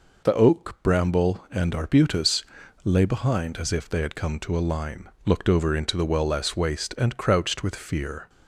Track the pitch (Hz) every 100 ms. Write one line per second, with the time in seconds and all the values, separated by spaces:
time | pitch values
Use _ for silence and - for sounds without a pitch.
0 | _ _ - - 117 170 - - 95 90
1 | 90 87 90 95 - 98 85 80 78 139
2 | 151 87 78 - - - - _ 101 92
3 | 98 127 131 110 82 82 82 82 - 85
4 | 78 - 82 76 - 85 85 80 76 80
5 | - _ - 87 - 87 80 78 78 87
6 | 80 80 78 73 - - 82 76 - -
7 | 120 - - 90 - - 98 - - 85
8 | 69 76 - _